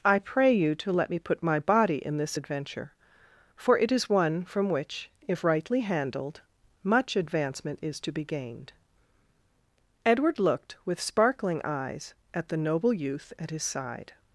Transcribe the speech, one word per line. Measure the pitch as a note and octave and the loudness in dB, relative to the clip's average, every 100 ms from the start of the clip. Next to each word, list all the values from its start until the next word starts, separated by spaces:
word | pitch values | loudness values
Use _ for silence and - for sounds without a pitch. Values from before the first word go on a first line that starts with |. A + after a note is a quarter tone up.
I | G3+ G3+ | 4 2
pray | - C4 C4 | 2 4 4
you | A3+ D3+ | 6 2
to | D#3 G3+ | 0 -2
let | F3+ - | 0 0
me | F3 | -4
put | - E3 | -2 -2
my | E3+ D3+ | 0 0
body | D3 A3 G#3 D3 | 4 4 4 0
in | - D3+ | -2 -4
this | D3+ D3+ | -2 -6
adventure, | C3+ C#3+ C#3+ - D3 _ _ _ _ _ _ | -6 -6 -6 -10 -12 _ _ _ _ _ _
for | - - A#3+ | -4 4 4
it | A3+ | 4
is | B3+ - | 2 2
one | G3 D#3+ E3 | 2 2 0
from | F3+ G3+ G3+ | -4 -2 0
which, | D3 D3 - - _ - | -2 -4 -12 -14 _ -6
if | F3 | 0
rightly | E3+ D#3 - B3+ | 2 2 0 -2
handled, | G#3 E3 C#3 C3+ C3+ - _ _ _ _ | 0 -2 -2 -6 -8 -12 _ _ _ _
much | F#3+ A#3+ B3+ G#3 | 2 2 2 -2
advancement | D#3 E3 C#3+ - D3+ C#3 | 0 -2 -2 -4 -8 -6
is | D#3+ C#3+ | -8 -6
to | - | -6
be | D#3 | -6
gained." | D3 D3+ B2 A#2 C3+ _ _ _ _ _ _ _ _ _ _ _ _ _ | -6 -6 -8 -12 -18 _ _ _ _ _ _ _ _ _ _ _ _ _
Edward | A#3 A#3 D#4 D#4 | 2 4 2 2
looked | F#3 B2 - - | 2 0 -6 -10
with | - F3 | -6 -6
sparkling | - - A3+ C4 F#3+ D#3+ | -2 2 2 2 -4 -4
eyes | - C#3+ C3 - - _ _ | -4 -4 -6 -10 -14 _ _
at | F3 E3 | -8 -4
the | D#3+ | -2
noble | D#3 D#3+ A#3 | 0 2 2
youth | G#3+ C#3 C#3+ - - | 0 -4 -6 -12 -14
at | D#3+ | -10
his | D#3 | -6
side. | - C#3 B2+ A2+ - _ _ | -6 -6 -8 -10 -14 _ _